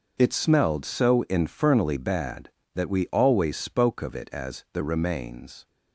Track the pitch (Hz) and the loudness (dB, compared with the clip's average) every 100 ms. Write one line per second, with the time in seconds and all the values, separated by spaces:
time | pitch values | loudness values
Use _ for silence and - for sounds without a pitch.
0 | _ - 127 - - 156 95 76 - - | _ 0 0 2 2 4 4 0 -6 0
1 | 123 123 - 92 80 - 151 127 78 69 | 2 2 2 0 0 0 2 4 2 -2
2 | 65 92 67 57 - _ _ 87 87 95 | -2 -4 -4 -10 -16 _ _ -6 -2 -2
3 | 87 98 135 113 80 - - - 120 - | 0 2 4 4 0 -2 -6 0 0 -2
4 | 69 60 55 71 65 64 _ 90 76 82 | -8 -8 -10 -10 -10 -10 _ -6 -2 -2
5 | 87 78 60 60 - - _ _ _ | -2 -4 -6 -12 -16 -20 _ _ _